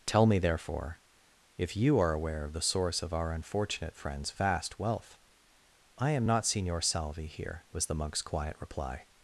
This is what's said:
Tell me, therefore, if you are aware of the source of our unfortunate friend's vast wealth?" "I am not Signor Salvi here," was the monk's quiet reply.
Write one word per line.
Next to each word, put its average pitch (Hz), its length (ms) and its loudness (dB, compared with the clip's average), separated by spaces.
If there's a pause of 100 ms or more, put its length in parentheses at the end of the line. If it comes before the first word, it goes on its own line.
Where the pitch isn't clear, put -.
Tell 110 200 6
me, 107 140 8
therefore, 80 600 -2 (580)
if 90 200 -2
you 131 220 6
are 82 140 6
aware 78 300 -2
of 73 100 -6
the 80 80 -4
source 90 400 0
of 85 120 -4
our 82 180 0
unfortunate 82 640 -4
friend's 71 360 -6
vast - 480 0
wealth?" - 380 -4 (800)
"I 139 140 0
am 123 160 2
not 113 200 4
Signor 87 360 0
Salvi 78 440 -2
here," - 460 -10
was - 140 -2
the 85 80 -6
monk's 76 280 -2
quiet 76 380 -4
reply. - 460 -8 (180)